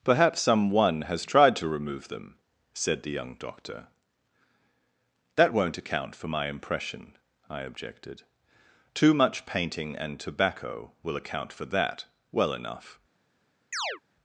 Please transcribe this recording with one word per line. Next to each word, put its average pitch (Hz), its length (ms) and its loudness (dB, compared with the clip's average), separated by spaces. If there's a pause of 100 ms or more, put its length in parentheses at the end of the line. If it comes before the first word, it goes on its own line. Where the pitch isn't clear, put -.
"Perhaps 147 380 4
some 107 300 4
one 95 340 4
has 85 220 -6
tried 139 320 8
to 85 100 -4
remove 73 400 -6
them," 50 300 -14 (360)
said 78 300 -2
the 76 80 -6
young 64 240 -6
doctor. - 520 -12 (1500)
"That 160 180 6
won't 92 260 2
account 71 360 -4
for - 140 -10
my 76 200 -2
impression," - 680 -6 (340)
I 71 120 -8
objected. 65 640 -12 (680)
"Too 156 220 6
much 131 300 2
painting 80 520 -4
and 76 220 -8
tobacco 71 760 -4 (100)
will 78 140 -4
account 69 360 -8
for 78 140 -10
that, 90 400 -2 (260)
well 92 200 2
enough." 58 460 -10 (1300)